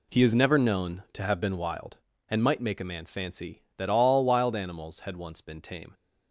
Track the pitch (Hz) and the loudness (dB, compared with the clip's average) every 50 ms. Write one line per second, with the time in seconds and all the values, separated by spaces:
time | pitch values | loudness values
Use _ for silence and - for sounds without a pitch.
0 | _ _ - 120 127 117 110 120 131 131 151 147 127 113 101 92 90 87 87 95 | _ _ 4 4 6 6 6 4 4 6 4 4 4 2 2 0 -2 -4 -6 -10
1 | - _ - - 98 98 104 87 98 98 95 87 87 85 80 - - - - _ | -12 _ -10 -6 -2 -2 0 0 0 -2 -2 -2 -4 -4 -4 -6 -10 -14 -18 _
2 | _ _ _ _ _ _ 110 110 113 135 151 - 120 110 98 - 95 92 90 85 | _ _ _ _ _ _ 0 2 2 2 2 0 -2 -6 -4 -4 -6 -8 -8 -10
3 | 87 - - 101 92 90 - - 87 85 - _ _ _ _ - 95 95 104 117 | -12 -10 -8 -6 -6 -6 -6 -10 -10 -10 -12 _ _ _ _ -6 -2 0 2 4
4 | 123 127 135 135 131 127 123 123 123 123 110 104 95 90 87 82 78 82 - - | 4 4 4 4 4 4 2 2 2 0 0 -2 -4 -6 -8 -8 -10 -10 -12 -10
5 | - 98 90 87 87 82 82 - _ - 78 80 - - 92 82 80 80 - _ | -10 -10 -10 -8 -10 -10 -12 -14 _ -14 -14 -14 -12 -12 -12 -12 -12 -16 -20 _
6 | _ _ _ _ _ _ | _ _ _ _ _ _